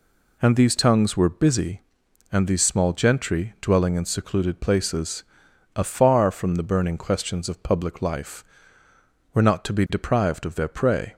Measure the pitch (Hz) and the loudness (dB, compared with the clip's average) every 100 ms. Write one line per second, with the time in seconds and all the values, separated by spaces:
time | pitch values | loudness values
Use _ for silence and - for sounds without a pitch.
0 | _ _ _ _ 120 120 123 - 127 113 | _ _ _ _ 2 4 4 4 4 4
1 | 107 - 87 - 156 117 85 98 _ _ | 2 2 0 2 0 2 -4 -8 _ _
2 | _ _ _ 98 92 92 - 98 90 82 | _ _ _ -2 0 0 0 0 0 2
3 | 117 139 - 85 107 - - 92 90 87 | 0 0 -2 -4 -4 -8 0 2 2 -2
4 | 85 - - 98 90 85 - 98 - 82 | -4 -8 -4 -2 -2 -2 0 0 0 -6
5 | 80 - _ _ _ _ _ - 92 - | -6 -10 _ _ _ _ _ -6 -6 2
6 | 131 127 101 - 92 87 85 95 87 82 | 4 4 2 0 -4 -2 -2 -2 -2 -4
7 | - 98 - 90 87 87 - 92 87 - | -4 -4 -4 -8 -8 -10 -2 -2 -2 -4
8 | 90 73 - - _ _ _ _ _ _ | -4 -4 -10 -18 _ _ _ _ _ _
9 | _ _ _ 113 110 92 - 104 98 98 | _ _ _ 2 2 2 -4 -2 -2 -2
10 | - 120 95 78 85 80 80 - 127 90 | -2 0 0 -2 -8 -4 -6 -2 0 0
11 | - | -4